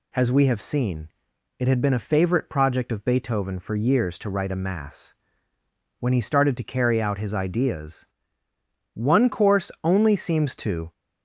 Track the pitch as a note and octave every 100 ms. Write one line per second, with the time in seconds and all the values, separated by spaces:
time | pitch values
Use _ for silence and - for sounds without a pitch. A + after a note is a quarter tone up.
0 | _ - B2 C3+ C#3 A2+ - D3 A2+ D#2+
1 | D#2 _ _ _ _ _ B2+ B2+ C#3 B2
2 | - D3+ E3+ F3 - C#3+ C3+ B2+ A#2+ G#2+
3 | - B2 - A2 F#2+ F#2 - G#2+ A2+ C3+
4 | F#2 - G#2+ F#2+ F#2+ F#2 F#2+ F2 C#2+ -
5 | - _ _ _ _ _ _ _ _ _
6 | B2 B2+ - C#3+ C#3+ B2 - C3 A#2+ A2+
7 | G#2+ G2 G#2 G2+ F#2+ G2+ C3 D#2+ D#2 -
8 | - _ _ _ _ _ _ _ _ -
9 | B2 F3+ A#3+ - G3+ G3+ - - D#3+ G3
10 | A3 G#3 - D#3+ D3 - A2+ E2+ D#2+ _
11 | _ _